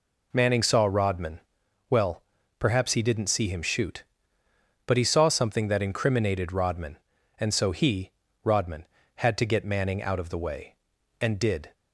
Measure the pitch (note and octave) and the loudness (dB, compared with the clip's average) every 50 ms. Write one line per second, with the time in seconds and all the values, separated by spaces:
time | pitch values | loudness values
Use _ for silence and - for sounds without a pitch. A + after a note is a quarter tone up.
0 | _ _ _ _ _ _ - B2+ B2 B2 B2 A#2 A2 - - A#2 G#2+ G2+ G2 G2+ | _ _ _ _ _ _ 2 2 4 4 4 2 2 4 4 4 4 4 4 2
1 | G2 G2 F#2+ F2+ E2+ D#2+ D#2+ - _ _ _ _ _ _ _ _ _ _ C3 A#2 | 2 2 0 -2 -6 -8 -8 -12 _ _ _ _ _ _ _ _ _ _ 2 2
2 | G2+ F2+ E2 - _ _ _ _ _ _ _ _ - A2+ A2+ B2+ B2 - - B2 | 2 0 -4 -8 _ _ _ _ _ _ _ _ -2 0 2 0 0 0 -2 0
3 | G#2+ A#2+ A2+ G#2+ G#2 - - - A#2 F#2+ F#2+ F2 D#2+ - - - G#2+ D#2+ - - | 0 0 0 0 -2 -4 -2 -2 -2 -2 -2 -4 -4 -4 -2 -2 -4 -4 -6 -14
4 | - _ _ _ _ _ _ _ _ _ _ _ _ _ _ _ _ - B2 B2 | -20 _ _ _ _ _ _ _ _ _ _ _ _ _ _ _ _ 0 0 2
5 | A#2+ - - D#3 D#3 D#3+ - - B2+ A2 - A#2 A2 G2+ G#2 G2+ G2+ G2 F#2+ - | 2 2 4 4 4 4 2 0 -2 0 0 -2 0 0 0 0 0 -2 -4 0
6 | - C#3 C3 A#2+ A2 G2+ G2 F#2 F2+ E2 F2+ F#2 F2+ F2+ F2 E2+ E2 D2 D#2+ _ | 0 2 2 2 2 0 0 -2 -4 -4 -2 -2 0 -2 -2 -4 -10 -12 -12 _
7 | _ _ _ _ _ _ _ _ A2 G#2+ G#2 - A2+ G2 F2 - E3 C#3+ G#2 F#2 | _ _ _ _ _ _ _ _ -4 -2 0 0 0 0 0 2 0 0 0 -2
8 | F#2 - _ _ _ _ _ _ _ A2 G#2+ G#2 F2+ E2 D#2+ D2+ - _ _ _ | -6 -12 _ _ _ _ _ _ _ 0 2 2 0 -2 -10 -12 -14 _ _ _
9 | _ _ _ - - A#2+ G#2+ - A#2+ G#2 A2 G#2+ - G#2 G2+ G2 F#2+ F#2+ F#2+ G2 | _ _ _ 0 0 0 2 0 0 0 0 -2 0 -2 -2 -2 -2 -2 -4 -4
10 | - G2 F#2+ F2+ F2 E2+ F#2 E2+ E2+ D#2+ C#2+ C2 - - _ _ _ _ _ _ | -4 -4 -4 -4 -4 -6 -6 -6 -4 -6 -6 -8 -12 -16 _ _ _ _ _ _
11 | _ _ _ _ A#2+ A2+ G#2+ F#2+ A#2+ A2 F#2 D2+ - - _ _ _ _ | _ _ _ _ -2 -2 0 0 0 0 0 -2 -6 -14 _ _ _ _